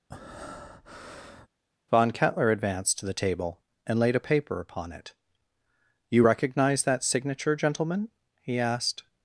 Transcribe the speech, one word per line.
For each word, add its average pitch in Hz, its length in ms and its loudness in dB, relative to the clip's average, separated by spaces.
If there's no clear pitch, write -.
Von 117 200 6
Kettler 135 400 2
advanced 98 480 -2
to 104 60 -10
the 98 80 -4
table 90 480 -2
and 113 140 0
laid 120 160 2
a 123 40 2
paper 143 400 -2
upon 85 320 -10
it. - 220 -16
"You 120 140 8
recognize 135 600 4
that 131 220 0
signature, 139 520 -2
gentlemen?" 160 540 -2
he 123 160 -4
asked. 120 460 -2